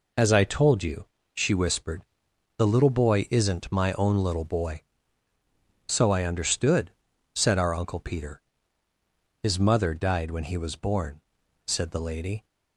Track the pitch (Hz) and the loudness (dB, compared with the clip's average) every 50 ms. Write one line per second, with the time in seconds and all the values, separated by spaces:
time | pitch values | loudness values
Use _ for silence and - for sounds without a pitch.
0 | _ _ _ - 117 104 110 101 98 - - - 147 151 131 101 87 82 71 - | _ _ _ 2 4 6 6 4 4 2 2 4 4 4 4 2 0 -6 -6 -8
1 | - _ _ _ _ _ _ - - - 104 90 90 85 - - - - 82 98 | -12 _ _ _ _ _ _ -6 -2 -2 0 0 0 0 -2 -4 -6 -10 -10 -10
2 | - _ _ _ _ _ _ _ _ _ _ - 113 104 107 123 139 139 123 123 | -12 _ _ _ _ _ _ _ _ _ _ 0 2 2 4 4 4 4 4 4
3 | 123 117 104 101 95 - 123 120 104 101 92 82 - - 98 95 92 95 87 - | 4 4 4 2 0 0 0 0 2 0 -2 -4 -4 -4 -2 0 0 0 0 0
4 | 101 101 101 101 95 90 85 82 78 76 90 85 85 82 78 80 _ _ _ _ | 0 2 2 2 0 0 -2 -4 -4 -4 -4 -4 -4 -4 -8 -10 _ _ _ _
5 | _ _ _ _ _ _ _ _ _ _ _ _ _ _ _ _ _ - - - | _ _ _ _ _ _ _ _ _ _ _ _ _ _ _ _ _ -8 0 2
6 | 127 104 98 92 90 85 87 85 82 - - - - 135 175 151 87 - _ _ | 2 2 2 2 0 -2 -4 -4 -2 -4 -2 0 2 2 2 2 -2 -4 _ _
7 | _ _ _ _ _ _ _ - - 123 101 92 90 87 82 85 87 - - 85 | _ _ _ _ _ _ _ 0 0 2 2 2 0 0 -2 -4 -6 -6 -8 -10
8 | _ - 92 82 76 76 76 - _ _ _ _ _ _ _ _ _ _ _ _ | _ -8 -8 -8 -8 -10 -12 -16 _ _ _ _ _ _ _ _ _ _ _ _
9 | _ _ _ _ _ _ _ _ - 110 92 87 98 104 113 113 104 82 80 80 | _ _ _ _ _ _ _ _ -4 -4 0 2 4 4 4 4 2 0 -2 -2
10 | 98 95 92 85 82 80 82 82 80 73 90 87 82 80 - - - 101 104 98 | -2 0 0 0 -2 -4 -6 -6 -6 -4 -6 -6 -6 -6 -8 -6 -4 -2 -2 -2
11 | 85 73 73 73 _ _ _ _ _ _ _ _ _ - - - 90 80 - 82 | -4 -6 -10 -16 _ _ _ _ _ _ _ _ _ -6 -4 -4 -4 -4 -4 -6
12 | 82 82 80 80 80 92 104 107 _ _ _ _ _ _ _ | -6 -6 -6 -6 -6 -6 -8 -8 _ _ _ _ _ _ _